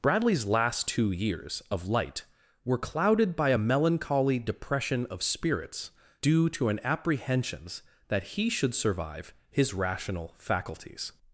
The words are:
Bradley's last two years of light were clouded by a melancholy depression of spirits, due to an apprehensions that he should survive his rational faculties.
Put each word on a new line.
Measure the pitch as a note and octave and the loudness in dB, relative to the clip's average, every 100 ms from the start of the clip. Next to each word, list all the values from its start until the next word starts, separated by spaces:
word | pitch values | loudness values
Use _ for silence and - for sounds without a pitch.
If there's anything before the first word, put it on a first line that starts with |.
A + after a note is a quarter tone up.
Bradley's | C#3 G3 A#3 E3 | 2 4 2 2
last | G2+ A2+ A#2 - - | 2 2 2 0 -2
two | - G#2+ | 0 0
years | F2+ G#2+ E2+ - - - | 2 -2 -2 -6 -12 -4
of | F#2+ F#2 | -4 0
light | A2+ C#2+ - - _ _ _ | -2 -2 -8 -14 _ _ _
were | B2 B2 | -2 -2
clouded | - D3+ G3 A3 G#3 | -2 0 2 4 2
by | E3 C#3 | 2 2
a | B2 | 4
melancholy | A2 C3+ E3 E3 - C#3+ C3+ C3 | 4 4 4 2 0 2 4 2
depression | G#2+ - - C#3 - B2+ B2 | -2 -6 -2 -2 0 -2 -2
of | F#2 | -4
spirits, | - - E3 G#2 - - - _ _ _ | -4 -2 0 0 -2 -12 -12 _ _ _
due | C#3+ D#3+ E3 | 2 4 4
to | - A#2 | 2 0
an | G#2 | 0
apprehensions | B2 D#3 E3+ C#3+ - B2+ A#2+ - F2 - - _ _ | -2 -2 0 -2 0 0 0 -8 -12 -16 -16 _ _
that | G2+ | -4
he | - - A3+ | -2 -2 -2
should | - C3 | 0 -2
survive | - A2 E2+ D#2 D2+ - - _ | 0 -2 -2 -6 -8 -14 -20 _
his | - C3+ | 0 2
rational | F#2 F#2 F#2 - F2+ E2 | 2 -2 -2 -4 -6 -8
faculties. | - - F#2 - E2 - - - _ _ | -12 -2 -2 -2 -12 -14 -12 -14 _ _